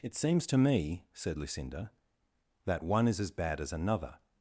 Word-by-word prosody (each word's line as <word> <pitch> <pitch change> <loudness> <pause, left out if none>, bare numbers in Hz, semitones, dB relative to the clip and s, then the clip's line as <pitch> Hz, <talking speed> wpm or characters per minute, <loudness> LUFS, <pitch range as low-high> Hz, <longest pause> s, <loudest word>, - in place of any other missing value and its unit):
"It 120 -2 -9
seems 165 +5 +3
to 140 - +3
me," 95 - +3
said 80 -3 -5
Lucinda, 65 -3 -7 0.8
"that - - -1
one 110 +7 +4
is 110 - +1
as 100 -5 -2
bad 80 -3 -3
as 75 - -5
another. 95 +7 -2
100 Hz, 175 wpm, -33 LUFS, 80-120 Hz, 0.8 s, one